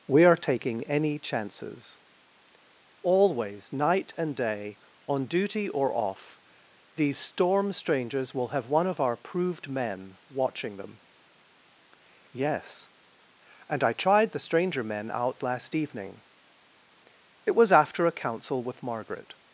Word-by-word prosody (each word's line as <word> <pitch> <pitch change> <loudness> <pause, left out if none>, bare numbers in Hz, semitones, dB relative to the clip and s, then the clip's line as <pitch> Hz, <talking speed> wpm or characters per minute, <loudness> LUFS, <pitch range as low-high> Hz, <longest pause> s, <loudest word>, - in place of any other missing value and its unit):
We 150 +5 +8
are 175 -1 +10
taking 125 -7 -2
any 150 0 0
chances. 110 -8 -7 1.1
Always, 160 - +2
night 150 +7 +1
and 160 -4 -3
day, 105 -4 -4 0.3
on 140 -2 -1
duty 200 +6 -1
or 135 -1 0
off, 100 -5 -4 0.6
these 145 -3 0
storm 195 +2 +1
strangers 130 -6 -2
will 125 -2 -2
have 135 -4 -4
one 155 +5 +3
of 185 -3 -3
our 125 -4 +1
proved 175 - -4
men 95 -8 -5
watching 130 -6 -3
them. 100 - -14 1.3
Yes; - - -4 0.8
and - - -1
I - - +4
tried 210 +3 +4
the - - -5
stranger 165 -6 0
men 105 +1 -6
out 125 +3 -2
last 125 +1 -4
evening. 155 -2 -5 1.2
It 415 - +2
was 230 -4 +7
after 160 +2 +6
a 170 - +4
council 125 0 -4
with 125 +1 -9
Margaret. 115 -5 -8
140 Hz, 130 wpm, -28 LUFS, 120-170 Hz, 1.3 s, are